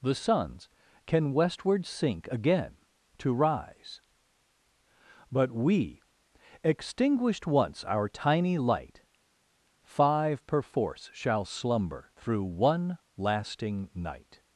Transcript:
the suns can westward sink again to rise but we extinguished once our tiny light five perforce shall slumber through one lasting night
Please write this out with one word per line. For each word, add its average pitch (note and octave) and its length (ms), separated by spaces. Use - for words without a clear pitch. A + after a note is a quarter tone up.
the C3 140
suns A#2+ 520
can D#3+ 260
westward F3+ 540
sink G#2 440
again B2+ 460
to C3 160
rise - 680
but B2+ 220
we A#2+ 500
extinguished B3 840
once C3+ 380
our G#2 240
tiny F3 500
light A#2+ 440
five D3+ 640
perforce - 680
shall G#2+ 320
slumber F#2+ 680
through G#2+ 300
one D#3 540
lasting G#2 760
night E2 480